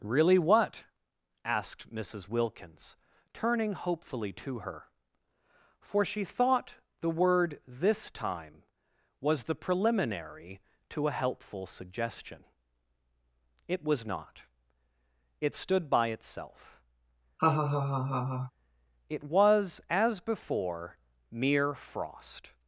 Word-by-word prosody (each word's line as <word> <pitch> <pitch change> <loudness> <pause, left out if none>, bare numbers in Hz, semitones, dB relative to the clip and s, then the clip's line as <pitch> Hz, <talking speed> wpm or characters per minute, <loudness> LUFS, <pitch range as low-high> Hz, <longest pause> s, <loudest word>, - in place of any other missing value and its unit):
"Really 155 - +6
what?" 210 +7 +4 0.6
asked - - -3
Missus 105 -3 -8
Wilkins, 110 -9 -4 0.4
turning 225 -2 +1
hopefully 160 - -4
to 130 +3 -7
her, - - -10 0.9
for 205 0 +1
she 210 +1 -2
thought 250 +6 +2 0.2
the 165 - +1
word 175 -1 +3
this 190 - +1
time 80 -3 -6 0.6
was 150 -2 +1
the 160 - -2
preliminary 105 - -1 0.3
to 150 0 -1
a 150 - -2
helpful 105 -6 -3
suggestion. 100 +5 -6 1.2
It 180 -2 -2
was 150 -6 +1
not. 100 -4 -7 1.0
It 145 - +1
stood 185 -5 0
by 115 -3 +5
itself. 110 - -10 2.3
It - - -5
was, 200 +3 +5
as 210 +2 +3
before, 90 - -4 0.3
mere 140 +4 +2
frost. - - -9
150 Hz, 95 wpm, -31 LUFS, -, 2.3 s, Really